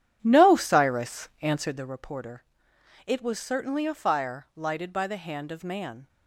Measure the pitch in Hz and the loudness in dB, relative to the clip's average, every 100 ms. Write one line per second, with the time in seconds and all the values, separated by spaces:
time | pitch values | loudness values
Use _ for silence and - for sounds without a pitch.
0 | _ _ 226 269 381 339 - 160 139 123 | _ _ 6 8 10 8 4 4 4 0
1 | 120 - - _ 151 151 - 139 131 131 | -6 -12 -16 _ -4 -2 -4 -8 -10 -12
2 | - 139 113 120 _ _ _ _ _ - | -12 -12 -12 -16 _ _ _ _ _ -20
3 | - 247 233 214 - 254 254 285 302 302 | -6 -4 -4 -6 -6 -6 -4 -4 -4 -2
4 | 196 151 131 127 - - 156 156 180 190 | 0 0 -2 -8 -16 -8 -6 -6 -6 -6
5 | 190 208 170 147 147 160 180 196 165 113 | -4 -6 -8 -10 -10 -10 -8 -8 -8 -12
6 | 135 _ | -20 _